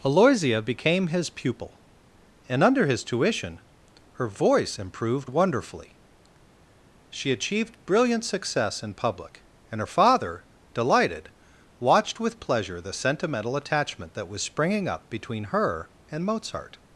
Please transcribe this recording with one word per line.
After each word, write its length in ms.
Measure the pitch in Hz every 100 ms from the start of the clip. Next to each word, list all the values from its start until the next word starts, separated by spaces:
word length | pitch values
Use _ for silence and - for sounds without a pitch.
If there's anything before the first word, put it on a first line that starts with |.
Aloysia 600 | 139 151 247 247 147 110
became 440 | 107 120 156 180 180
his 220 | 175 160
pupil; 540 | - 135 - - - - - _ _ - _ -
and 140 | 131
under 240 | 202 269 160
his 160 | 120
tuition 580 | - 117 175 226 92 82 - _ - - -
her 140 | - 120
voice 520 | 101 160 - 110 -
improved 520 | 95 - 113 135 139
wonderfully. 720 | 139 190 127 - 82 - - - _ _ _ _ _ _ _ - _ _
She 220 | - 139
achieved 520 | 123 - 208 226 - -
brilliant 360 | 202 247 233
success 600 | - 190 - 143 104 -
in 100 | 107
public, 520 | 98 120 92 73 - - _ -
and 100 | 113
her 60 | 104
father, 580 | - 214 254 92 90 - _ _
delighted, 560 | - 120 226 185 80 - - - - _ _
watched 420 | 123 185 214 -
with 200 | 226 -
pleasure 380 | - 120 95 87
the 140 | 95
sentimental 640 | - 131 139 165 123 110 139
attachment 560 | - 151 143 - 82
that 160 | - 92
was 140 | 101
springing 440 | - - 160 208 185
up 220 | 87 -
between 360 | 113 - 110
her 460 | 104 196 190 82 - _ -
and 160 | 156 185
Mozart. 500 | 220 - - 71 - _